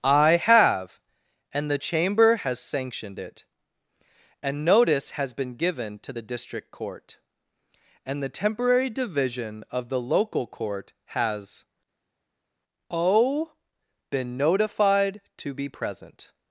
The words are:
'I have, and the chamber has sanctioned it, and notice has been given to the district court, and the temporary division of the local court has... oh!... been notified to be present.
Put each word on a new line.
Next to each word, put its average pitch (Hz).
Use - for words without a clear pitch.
'I 147
have, 147
and 147
the 143
chamber 202
has 131
sanctioned 120
it, 92
and 143
notice 170
has 139
been 127
given 123
to -
the 120
district 117
court, -
and 143
the 135
temporary 247
division 131
of 123
the 127
local 143
court 101
has... 107
oh!... 226
been 127
notified 196
to 139
be 139
present. -